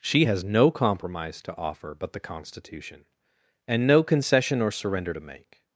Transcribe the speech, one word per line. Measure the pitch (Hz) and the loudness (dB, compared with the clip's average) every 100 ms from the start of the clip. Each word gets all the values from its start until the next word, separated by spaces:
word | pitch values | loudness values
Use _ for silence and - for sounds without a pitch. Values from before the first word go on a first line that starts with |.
She | - 147 | 2 2
has | 147 98 | 4 0
no | 92 107 147 | 2 6 6
compromise | - 113 95 90 90 80 - | 6 0 0 -6 -8 -8 -10
to | - - | -14 -6
offer | 80 76 78 | -6 -6 -14
but | 76 90 | -10 -10
the | - | -10
Constitution, | - 80 78 - - 78 - 73 _ _ _ _ _ _ - | -12 -14 -14 -18 -16 -16 -16 -20 _ _ _ _ _ _ -4
and | 117 | 0
no | 127 151 | 4 4
concession | 160 151 131 135 - 131 | 4 0 4 2 2 -2
or | 107 | -2
surrender | - 104 95 87 | -2 -4 -4 -4
to | 78 | -8
make.... | 76 65 _ _ _ | -12 -20 _ _ _